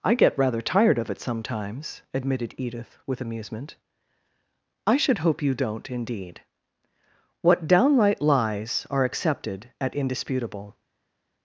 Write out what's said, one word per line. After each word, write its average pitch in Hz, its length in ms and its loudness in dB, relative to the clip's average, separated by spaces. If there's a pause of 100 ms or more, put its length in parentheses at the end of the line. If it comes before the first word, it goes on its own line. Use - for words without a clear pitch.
'I 190 120 4
get 175 220 4
rather 127 240 2
tired 180 360 4
of 117 120 -2
it 104 100 -4
sometimes,' 113 800 -6 (120)
admitted 123 440 -2
Edith 120 480 -8
with 127 160 -4
amusement. 113 540 -8 (1120)
'I 247 100 4
should 247 220 2
hope 156 220 2
you 139 120 2
don't, 113 360 -4
indeed. 110 520 -6 (1000)
What 170 260 4
downright 208 540 4
lies 113 680 0
are 139 140 0
accepted 120 680 -4 (100)
at 131 140 -2
indisputable! 123 840 -6 (680)